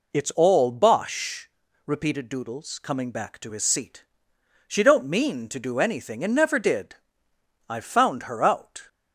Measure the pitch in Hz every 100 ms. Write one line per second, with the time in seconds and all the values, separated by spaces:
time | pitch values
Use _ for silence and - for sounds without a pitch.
0 | _ 147 - - 175 180 123 120 214 170
1 | - - - - - _ _ _ - 147
2 | 156 143 117 131 117 127 - - - 135
3 | 123 110 101 - 117 107 - - 107 -
4 | _ _ _ _ _ _ _ - 214 294
5 | 135 185 285 139 113 135 127 120 208 156
6 | - 113 185 254 311 277 196 117 92 -
7 | _ _ _ _ _ _ _ 117 - 233
8 | 254 127 - 110 214 196 - - - _
9 | _